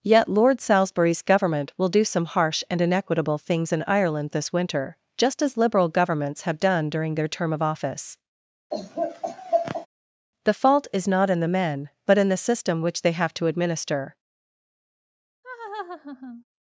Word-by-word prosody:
Yet 225 Hz, +2 st, +6 dB
Lord 240 Hz, +5 st, +4 dB
Salisbury's 185 Hz, -6 st, +2 dB
Government 175 Hz, -8 st, +1 dB
will 185 Hz, 0 st, +1 dB
do 210 Hz, +4 st, +4 dB
some 180 Hz, -5 st, -1 dB
harsh 160 Hz, -1 st, 0 dB
and 175 Hz, -1 st, -1 dB
inequitable 165 Hz, -4 st, 0 dB
things 165 Hz, +1 st, -3 dB
in 165 Hz, -2 st, -1 dB
Ireland 165 Hz, -7 st, 0 dB
this 150 Hz, -1 st, -3 dB
winter, 175 Hz, -4 st, -3 dB, 0.2 s
just 255 Hz, +5 st, +1 dB
as 275 Hz, -5 st, -2 dB
Liberal 215 Hz, -7 st, +3 dB
Governments 160 Hz, -4 st, -1 dB
have 165 Hz, -2 st, -4 dB
done 175 Hz, -5 st, +1 dB
during 160 Hz, 0 st, -3 dB
their 155 Hz, 0 st, -2 dB
term 160 Hz, +1 st, -3 dB
of 155 Hz, -, -5 dB
office. 155 Hz, 0 st, -4 dB, 2.3 s
The 215 Hz, -, +3 dB
fault 275 Hz, +5 st, +4 dB
is 195 Hz, -1 st, -2 dB
not 195 Hz, 0 st, +3 dB
in 180 Hz, -2 st, +1 dB
the 165 Hz, -, 0 dB
men, 160 Hz, -6 st, -2 dB, 0.2 s
but 200 Hz, 0 st, +6 dB
in 200 Hz, -1 st, +4 dB
the 190 Hz, -, +2 dB
system 185 Hz, -5 st, -2 dB
which 170 Hz, 0 st, -2 dB
they 175 Hz, -, +3 dB
have 165 Hz, -1 st, -2 dB
to 165 Hz, -, -2 dB
administer. 160 Hz, -4 st, -3 dB
175 Hz, 150 wpm, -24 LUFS, 160-195 Hz, 2.3 s, Yet